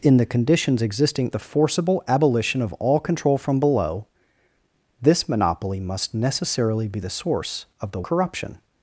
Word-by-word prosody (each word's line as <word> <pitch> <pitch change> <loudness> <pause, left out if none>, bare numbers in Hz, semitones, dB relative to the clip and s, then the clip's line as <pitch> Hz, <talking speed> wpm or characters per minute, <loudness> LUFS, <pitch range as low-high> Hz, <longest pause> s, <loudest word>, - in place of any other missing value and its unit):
In 140 -4 +7
the 120 - +4
conditions 125 +2 +2
existing 130 +4 0
the 110 - -4
forcible 170 - +1
abolition 130 -2 +2
of 110 -7 -4
all 135 - +2
control 150 -4 +1
from 135 0 -1
below, 130 -8 0 0.9
this 160 +3 +4
monopoly 95 -2 -1
must 95 +2 -5
necessarily 115 - -1
be 105 - -6
the 90 -1 -8
source - - -4
of 105 -3 -8
the 90 - -7
corruption. 180 - -3
125 Hz, 150 wpm, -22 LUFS, 110-150 Hz, 0.9 s, In